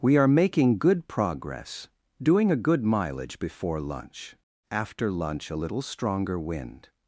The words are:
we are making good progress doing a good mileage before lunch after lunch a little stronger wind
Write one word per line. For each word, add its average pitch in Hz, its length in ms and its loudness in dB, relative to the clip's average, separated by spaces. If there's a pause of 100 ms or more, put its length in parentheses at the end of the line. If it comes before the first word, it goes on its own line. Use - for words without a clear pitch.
we 135 140 6
are 139 100 6
making 139 520 4
good 170 280 2
progress 76 800 -6 (320)
doing 190 320 4
a 160 40 4
good 127 280 0
mileage 82 540 -2
before 82 420 -4
lunch 71 560 -10 (360)
after 107 400 -4
lunch 78 400 -4
a 80 40 -6
little 82 280 -4
stronger 98 580 -4
wind 71 500 -8 (180)